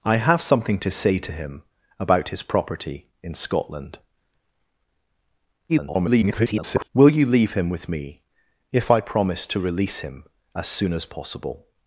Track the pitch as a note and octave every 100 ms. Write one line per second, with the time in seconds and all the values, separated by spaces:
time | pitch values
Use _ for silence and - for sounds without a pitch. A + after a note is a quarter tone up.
0 | A2 A2 A#2 E3+ - B2+ A2+ G2 F#2+ -
1 | G#2 F#2+ - D#2 D2 C#2+ _ _ _ _
2 | F#2 F2+ - - - G2+ - D#2+ D#2 C#2
3 | _ _ E2+ D#2 - F2+ - D2+ C2+ -
4 | _ _ _ _ _ _ _ _ _ _
5 | _ _ _ _ _ _ _ D#3 C#2+ D2+
6 | F2 A#2+ G2+ G#2+ A2 G#2 - - - B2
7 | C#3+ D3+ C3 B2 A2 G2+ F2 F2 - D#2+
8 | C#2+ - _ _ _ _ _ B2 - A2+
9 | - A2 F#2+ F2 - G#2 F2+ F2 G2 -
10 | C#2+ C2+ - _ _ F2 - - G2 E2
11 | - - C#2 - C#2 - _ _